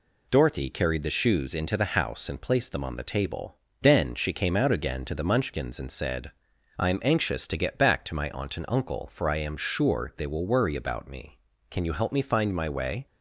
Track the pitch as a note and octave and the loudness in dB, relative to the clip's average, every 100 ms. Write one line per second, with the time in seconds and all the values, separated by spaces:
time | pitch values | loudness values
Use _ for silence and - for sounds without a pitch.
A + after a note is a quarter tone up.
0 | _ _ _ B2+ D#3 - C2+ - E2+ D#2+ | _ _ _ 4 4 2 -6 0 2 2
1 | D2 - B2 F2+ C2+ D#2+ D#2 G2+ G2+ G2+ | 0 2 4 2 0 -4 -2 0 0 0
2 | A1+ - - C#2 - B2+ - C#2+ C2+ B1 | -2 -2 -4 -4 -2 0 0 -4 -6 -6
3 | - G#2 G2 - - - _ _ C3+ D3 | -4 -2 -2 -4 -10 -14 _ _ 6 6
4 | C3+ - - E2+ F#2 F#2+ C3+ F#2 C#2+ C2 | 4 -2 -4 0 2 2 2 2 0 -4
5 | C2 D2 D#2+ A#2 - - B1+ A#1+ C2 - | -6 -2 2 2 0 -4 -6 -6 -4 -2
6 | C2+ B1+ B1+ _ _ _ _ - F#2 F#2+ | -2 -4 -8 _ _ _ _ -2 0 0
7 | C3 D#3+ - - - D#2+ E2+ - C3+ D#2+ | 2 2 2 0 0 0 -2 2 2 2
8 | - D#2 D2 - C#2 - - B2+ - C2 | -2 -4 -4 -6 -8 -8 -2 -2 -2 -6
9 | - - D#2+ D2+ D2+ D2 - - C#3+ B1+ | -8 -2 0 0 -2 -2 -2 2 2 2
10 | B1+ - D2 D#2 F#2 B2+ G2 C#2 B1+ A#1 | -4 -6 -4 -2 0 2 2 0 -2 -4
11 | - C2+ - - _ _ _ G2 E2 D#2 | -8 -14 -14 -20 _ _ _ -2 0 0
12 | A2 C#3 C3+ A2+ G#2+ F2+ D#2+ C2+ C2 F#2+ | 0 0 0 0 2 0 -2 -2 -2 -4
13 | - _ | -8 _